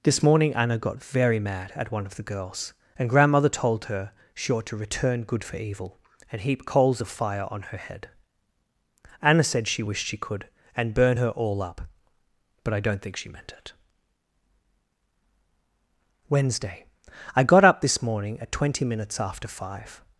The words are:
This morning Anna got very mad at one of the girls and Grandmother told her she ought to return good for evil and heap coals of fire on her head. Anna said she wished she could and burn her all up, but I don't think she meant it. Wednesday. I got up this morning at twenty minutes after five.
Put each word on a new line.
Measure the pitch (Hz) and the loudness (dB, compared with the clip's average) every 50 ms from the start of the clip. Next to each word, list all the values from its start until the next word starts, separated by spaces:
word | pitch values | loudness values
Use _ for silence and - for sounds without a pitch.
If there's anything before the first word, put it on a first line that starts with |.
| - | 4
This | 151 139 - - | 2 2 6 6
morning | 151 156 156 156 151 127 | 6 6 6 4 2 2
Anna | 117 117 120 117 113 | 0 0 0 0 -2
got | - 113 - - - | -2 -4 -6 -6 -14
very | - - 127 123 120 113 110 | -4 0 2 2 2 2 0
mad | 101 101 98 92 92 95 - | -2 -4 -6 -8 -10 -12 -8
at | 151 123 - | -8 -8 -6
one | 113 104 98 | -6 -6 -6
of | 98 - | -8 -10
the | - 101 | -12 -10
girls | - 104 98 92 92 - - - - - _ _ _ _ | -8 -8 -8 -8 -10 -10 -10 -12 -12 -14 _ _ _ _
and | - 131 117 | -6 -4 2
Grandmother | 123 143 147 147 147 143 143 147 | 6 6 6 6 6 4 4 2
told | - - - 120 113 110 - | 0 0 0 0 0 -2 -4
her | - 107 95 98 101 _ _ _ _ _ | -6 -6 -6 -8 -10 _ _ _ _ _
she | - - - | -8 -4 -2
ought | 127 113 110 | -2 -2 -4
to | - 117 | -8 -10
return | 104 107 - - - - 131 123 120 110 | -10 -8 -6 -4 -2 0 0 -2 -2 -4
good | - 123 110 - | -4 -6 -6 -6
for | - - | -8 -10
evil | 82 - 104 101 - 95 92 - _ _ _ _ _ - _ | -8 -8 -8 -8 -8 -10 -12 -14 _ _ _ _ _ -16 _
and | - 104 | -12 -6
heap | 92 143 135 - - | -4 -4 -4 -4 -6
coals | - - 151 131 135 127 - | 2 4 4 6 6 4 0
of | 117 - | -4 -8
fire | - - 117 104 101 101 101 - | -4 -4 -4 -4 -2 -4 -6 -6
on | 101 101 98 | -8 -10 -10
her | - - | -12 -14
head. | 95 - - - 98 - - _ _ _ _ _ _ _ _ _ _ _ _ _ _ _ _ _ _ _ - - - | -14 -12 -12 -14 -14 -14 -18 _ _ _ _ _ _ _ _ _ _ _ _ _ _ _ _ _ _ _ -20 -16 2
Anna | - 147 156 165 147 | 4 6 6 6 6
said | - - 123 113 | 4 0 -2 -2
she | - - - | -2 -4 -4
wished | 110 104 104 - - | -4 -4 -4 -4 -6
she | - - | -6 -8
could | 104 - - 107 101 - _ _ _ _ _ _ | -8 -8 -8 -8 -8 -10 _ _ _ _ _ _
and | - 117 113 107 | -4 -2 0 4
burn | 123 127 123 123 | 4 4 6 4
her | 120 123 113 | 2 0 0
all | - - 117 107 101 98 | 0 -2 -2 -2 0 -2
up, | 95 87 - - - - _ _ _ _ _ _ _ _ _ _ _ _ _ _ | -4 -6 -8 -12 -14 -14 _ _ _ _ _ _ _ _ _ _ _ _ _ _
but | _ 117 107 | _ -2 -2
I | 101 | 0
don't | 101 117 104 101 | 0 0 -2 -2
think | - 101 92 | -6 -10 -12
she | - - - | -10 -12 -12
meant | - - - - - | -16 -18 -18 -20 -20
it. | - _ - - _ _ _ _ _ _ _ _ _ _ _ _ _ _ _ _ _ _ _ _ _ _ _ _ _ _ _ _ _ _ _ _ _ _ _ _ _ _ _ _ _ _ _ _ _ _ _ _ _ _ - | -18 _ -20 -20 _ _ _ _ _ _ _ _ _ _ _ _ _ _ _ _ _ _ _ _ _ _ _ _ _ _ _ _ _ _ _ _ _ _ _ _ _ _ _ _ _ _ _ _ _ _ _ _ _ _ 0
Wednesday. | 147 143 135 131 113 - - 98 - - - _ _ _ _ - - - - - - | 0 2 2 2 0 -2 -6 -8 -12 -14 -20 _ _ _ _ -20 -20 -20 -18 0 2
I | 131 135 | 2 6
got | 123 170 190 196 | 8 8 10 10
up | 185 - - | 8 6 6
this | - 131 - - | 0 -2 -2 -2
morning | 127 117 110 104 101 104 113 - | -2 -2 -2 -2 -4 -6 -8 -10
at | 113 - | -8 -8
twenty | - - 147 147 135 - 147 | -2 -2 0 0 0 -2 -2
minutes | 120 113 110 107 107 - - | -2 -2 -4 -4 -6 -4 -4
after | 110 95 - - - 110 | -4 -4 -6 -10 -12 -12
five. | - - 95 92 98 104 110 - - - - _ _ | -10 -10 -10 -10 -10 -12 -14 -16 -18 -20 -20 _ _